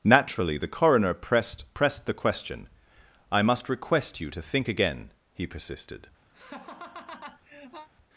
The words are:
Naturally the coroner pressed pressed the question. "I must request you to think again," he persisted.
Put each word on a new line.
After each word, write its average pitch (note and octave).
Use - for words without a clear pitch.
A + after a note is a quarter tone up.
Naturally A2+
the C#2+
coroner A2+
pressed -
pressed -
the -
question. -
"I G#2
must A#2+
request -
you D#2+
to E2
think C3+
again," E2
he F2
persisted. -